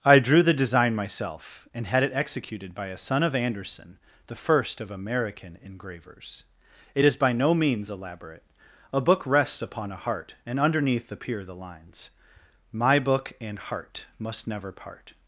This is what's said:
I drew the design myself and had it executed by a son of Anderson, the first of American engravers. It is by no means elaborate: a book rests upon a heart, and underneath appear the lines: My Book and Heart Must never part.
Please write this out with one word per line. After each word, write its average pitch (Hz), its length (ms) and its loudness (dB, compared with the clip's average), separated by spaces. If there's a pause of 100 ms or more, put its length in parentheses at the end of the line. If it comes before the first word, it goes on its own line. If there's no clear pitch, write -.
I 143 140 10
drew 139 240 6
the 165 120 4
design 120 420 2
myself 98 680 -8 (100)
and 120 100 -6
had 127 160 2
it 135 100 0
executed 107 640 -8
by 98 140 -8
a 92 100 -10
son 135 240 -2
of 160 140 0
Anderson, 107 640 -6 (280)
the 113 100 -12
first - 460 0
of 104 80 -8
American 101 760 -6
engravers. 90 800 -16 (520)
It 143 100 6
is 143 140 6
by 127 160 4
no 135 200 2
means 127 380 2
elaborate: 87 540 -12 (480)
a 135 80 2
book 170 260 2
rests 139 340 2
upon 104 300 -6
a 95 60 -10
heart, 90 380 -6 (120)
and 127 140 -4
underneath 147 500 0
appear 104 320 -6
the 92 140 -12
lines: 85 540 -16 (600)
My 127 300 4
Book 131 400 0
and 104 180 -8
Heart - 480 -10 (140)
Must 110 260 -8
never 101 240 -6
part. - 440 -18 (120)